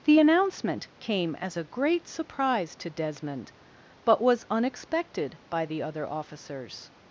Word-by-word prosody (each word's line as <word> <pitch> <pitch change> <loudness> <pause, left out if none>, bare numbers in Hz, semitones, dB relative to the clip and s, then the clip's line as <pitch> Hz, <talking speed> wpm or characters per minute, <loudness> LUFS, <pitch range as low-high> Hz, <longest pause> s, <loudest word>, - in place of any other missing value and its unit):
The 305 +1 +9
announcement 340 +5 +5
came 175 -8 -1
as 180 -2 -6
a 165 - -3
great 295 - 0
surprise 260 - -1
to 170 - -7
Desmond, 150 -5 -6 0.5
but 225 -1 +6
was 245 -1 +4
unexpected 255 +9 -2
by 165 -1 -1
the 155 0 -5
other 155 -2 -5
officers. 145 - -9
180 Hz, 135 wpm, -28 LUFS, -, 0.5 s, The